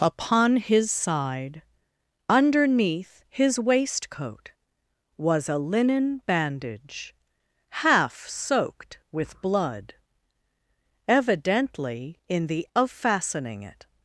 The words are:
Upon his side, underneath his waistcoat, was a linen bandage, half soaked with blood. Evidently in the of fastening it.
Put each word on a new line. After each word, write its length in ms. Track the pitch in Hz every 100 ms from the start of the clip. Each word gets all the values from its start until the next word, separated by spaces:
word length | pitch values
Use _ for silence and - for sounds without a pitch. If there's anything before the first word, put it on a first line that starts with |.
Upon 540 | 165 - - 233 233 254
his 320 | - 220 220
side, 720 | - - 156 135 131 135 156 _ _ _ _ _ _ -
underneath 960 | 240 285 294 285 247 196 160 190 - _
his 300 | - 269 247
waistcoat, 920 | 233 254 269 - - - 131 - - _ _ _ _ _ _
was 320 | - 156 160 147
a 120 | 147
linen 640 | 147 214 254 269 277 269
bandage, 880 | - 170 151 139 127 107 139 - - _ _ _ _ _ _
half 580 | - 320 240 131 - -
soaked 720 | - - 262 160 _ - - _
with 280 | 156 147 -
blood. 500 | 190 202 156 107 98 _ _ _ _ _ _ _ _ _ _ _ -
Evidently 1080 | 262 247 180 185 214 269 - 131 117 131 170 _
in 200 | 180 160
the 200 | 160 - 233
of 160 | 254
fastening 720 | - 247 196 - 156 123 101
it. 240 | 101 - - _